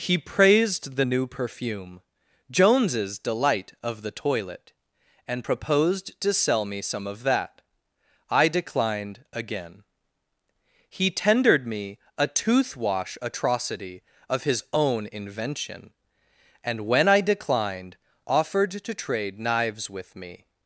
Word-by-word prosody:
He 180 -1 +4
praised 195 -3 +4
the 135 0 +2
new 130 0 0
perfume, 115 -7 -7 0.5
"Jones's 170 - +4
Delight 115 -1 0
of 115 -2 -5
the 105 -1 -7
Toilet," 105 -11 -4 0.6
and 125 0 -4
proposed 160 - 0
to 200 0 +1
sell 110 - +2
me 100 0 -7
some 100 -1 -4
of 100 +4 -9
that. 135 -1 -1 0.7
I - - +6
declined 110 - -2
again. 100 -4 -8 1.0
He 190 0 +1
tendered 210 - +4
me 105 -2 -7 0.2
a 145 - +4
tooth 245 - +2
wash 100 -5 -3
atrocity 115 -6 -3 0.3
of - - -1
his - - 0
own 130 -8 +1
invention, 105 +7 -8 0.7
and 115 -3 -4
when 125 - +5
I 200 0 +8
declined 105 - -2 0.3
offered 195 +5 +1
to 225 - -5
trade 100 - -4
knives 115 -2 -1
with 95 -2 -12
me. 90 -1 -15
120 Hz, 120 wpm, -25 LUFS, 105-175 Hz, 1.0 s, I